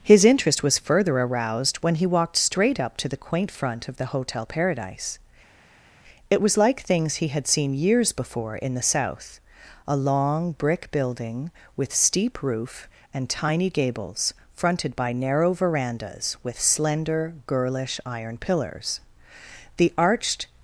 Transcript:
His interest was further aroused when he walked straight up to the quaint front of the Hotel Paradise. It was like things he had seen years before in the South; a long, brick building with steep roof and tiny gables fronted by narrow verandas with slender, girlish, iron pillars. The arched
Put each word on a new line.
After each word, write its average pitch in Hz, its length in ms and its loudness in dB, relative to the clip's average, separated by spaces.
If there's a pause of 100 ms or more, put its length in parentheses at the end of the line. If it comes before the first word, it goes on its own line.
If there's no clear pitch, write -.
His 208 220 10
interest 233 380 6
was 139 160 2
further 160 400 2
aroused 123 580 -2
when 170 180 2
he 165 100 2
walked 170 320 0
straight 226 420 2
up 120 180 -4
to - 120 -4
the 139 80 -4
quaint - 340 -4
front 117 360 -4
of 127 100 -12
the 127 100 -4
Hotel 127 380 -4
Paradise. 123 760 -4 (1120)
It 196 120 4
was 202 180 2
like 233 240 4
things 160 340 0
he 165 120 -2
had 139 200 -2
seen 139 260 0
years 208 380 2
before 113 460 -6
in 131 160 -4
the 123 80 -2
South; - 580 -2 (480)
a 147 80 2
long, 139 560 0
brick 151 400 -2
building 123 580 -4 (280)
with 135 180 -4
steep - 460 0
roof 120 460 -4 (260)
and 131 160 -4
tiny 165 400 0
gables 117 640 -2 (200)
fronted 170 440 -2
by 123 160 -2
narrow 143 400 2
verandas 127 920 -2
with 123 160 -6
slender, 160 760 0 (100)
girlish, 131 600 -2
iron 117 300 -8
pillars. - 640 -4 (800)
The 170 200 4
arched 190 500 0 (160)